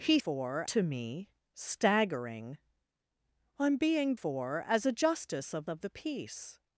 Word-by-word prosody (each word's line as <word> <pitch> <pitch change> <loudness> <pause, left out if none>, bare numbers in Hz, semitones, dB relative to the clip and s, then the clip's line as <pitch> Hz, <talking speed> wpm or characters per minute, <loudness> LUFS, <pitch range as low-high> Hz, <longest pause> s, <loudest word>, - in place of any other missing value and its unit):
He 315 -1 +6
for 150 - -2
to 225 - +3
me, 145 - -4 0.2
staggering: 135 - +1 1.0
'I'm 285 0 +4
being 295 -3 +3
for 150 - -3
as 225 +2 +2
a 265 - +3
justice 315 - 0
of 155 0 -5
of 165 -1 -6
the 200 - -5
peace!' 300 +9 -8
185 Hz, 135 wpm, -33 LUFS, -, 1.0 s, He